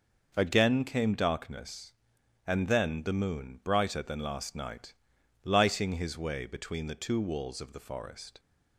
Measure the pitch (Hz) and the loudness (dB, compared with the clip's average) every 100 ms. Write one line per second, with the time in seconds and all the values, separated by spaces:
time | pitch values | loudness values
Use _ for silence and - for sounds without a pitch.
0 | _ _ _ - 92 113 113 131 131 131 | _ _ _ 0 4 6 6 4 2 2
1 | 113 98 90 82 - 62 - - - _ | 2 4 2 2 -4 -12 -12 -14 -16 _
2 | _ _ _ _ - 92 92 117 87 80 | _ _ _ _ 0 0 4 2 2 0
3 | 85 98 98 78 65 64 - 101 98 78 | -2 0 0 -2 -8 -10 0 2 2 -2
4 | 73 76 73 69 - 73 65 55 - _ | -4 -4 -4 -6 -8 -8 -8 -10 -16 _
5 | _ _ _ _ 92 101 107 - 98 85 | _ _ _ _ 2 6 6 4 -2 -2
6 | 85 78 80 69 64 76 - 82 78 76 | -4 -4 -4 -4 -6 -10 -6 -6 -6 -6
7 | - 117 98 73 65 64 67 67 - 65 | -2 0 0 -2 -4 -8 -12 -12 -8 -8
8 | 55 - - - _ _ _ | -8 -12 -18 -20 _ _ _